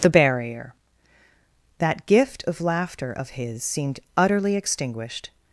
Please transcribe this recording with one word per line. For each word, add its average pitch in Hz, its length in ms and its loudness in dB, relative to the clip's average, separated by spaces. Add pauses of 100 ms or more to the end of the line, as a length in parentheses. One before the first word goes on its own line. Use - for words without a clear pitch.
THE 180 80 6
BARRIER 127 680 2 (1040)
That - 260 -2
gift 247 420 4
of 165 140 -4
laughter 170 500 -2
of 127 200 -8
his 120 340 -8
seemed 139 340 -4 (160)
utterly 202 400 2
extinguished. 117 760 -6 (240)